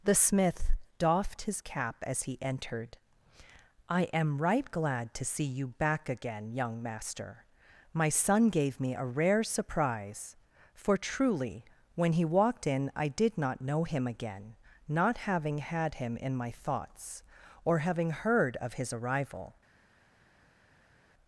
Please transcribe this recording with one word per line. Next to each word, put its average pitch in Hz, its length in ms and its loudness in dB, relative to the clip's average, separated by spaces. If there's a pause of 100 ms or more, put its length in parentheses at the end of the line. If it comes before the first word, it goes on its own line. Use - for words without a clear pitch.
The 202 120 6
smith - 560 6 (260)
doffed 170 460 2
his - 180 -4
cap 120 400 -6
as - 220 -2
he 127 180 -6
entered. 127 560 -6 (880)
"I 175 160 2 (100)
am 156 260 2
right 196 320 2
glad 131 420 -2
to - 120 -6
see - 180 -2
you 135 240 -4
back 156 420 -2
again, 110 400 -6
young 117 320 -4
master. 110 640 -10 (480)
My 160 160 2
son 214 400 4
gave 143 300 0
me 127 160 -2
a 135 100 -4
rare 165 380 2
surprise, 117 920 -4 (380)
for - 240 2
truly 131 680 -2 (280)
when 170 200 2
he 170 120 4
walked 196 400 2
in 139 300 0
I 151 140 0
did 220 280 0
not 131 240 -2
know 147 220 0
him 139 240 -2
again, 107 480 -8 (320)
not 180 420 0
having 151 300 0
had 160 340 -2
him 117 240 -6
in 131 180 -2
my 123 140 -4
thoughts - 720 -8 (420)
or 165 160 4
having 165 300 0
heard 165 480 2
of - 160 -6
his 127 180 -4
arrival. 123 640 -4 (1700)